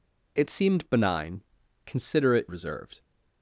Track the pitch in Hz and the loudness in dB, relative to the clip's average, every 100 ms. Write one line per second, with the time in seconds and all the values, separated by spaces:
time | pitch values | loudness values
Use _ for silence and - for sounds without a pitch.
0 | _ _ _ - 147 - 196 185 - 120 | _ _ _ -2 -2 0 2 2 2 2
1 | 101 82 78 95 _ _ _ _ - 131 | 2 0 -6 -12 _ _ _ _ -8 -8
2 | - 160 135 120 - 87 82 76 - - | -2 2 4 2 0 -10 -8 -10 -12 -20
3 | _ _ _ _ | _ _ _ _